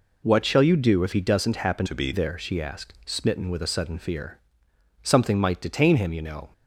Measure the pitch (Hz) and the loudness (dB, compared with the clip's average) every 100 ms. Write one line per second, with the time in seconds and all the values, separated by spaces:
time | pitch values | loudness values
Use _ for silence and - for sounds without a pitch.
0 | _ _ 110 110 - 139 147 175 120 95 | _ _ 2 2 4 4 4 4 4 4
1 | 90 104 92 101 - 113 92 - 95 71 | 2 0 2 0 0 -2 -2 -2 -4 -2
2 | 67 95 78 82 - 90 73 - - - | -2 -2 -4 -4 -6 -6 -6 -10 -18 -18
3 | - - 117 - 90 87 80 - 80 82 | -10 -4 -4 -2 -4 -4 -4 -4 -6 -8
4 | - 80 62 - _ _ _ _ _ _ | -8 -8 -10 -16 _ _ _ _ _ _
5 | - 135 113 101 98 87 87 - 156 147 | 2 2 4 0 0 -2 -6 2 4 4
6 | 90 82 78 76 67 _ | 0 -4 -8 -10 -14 _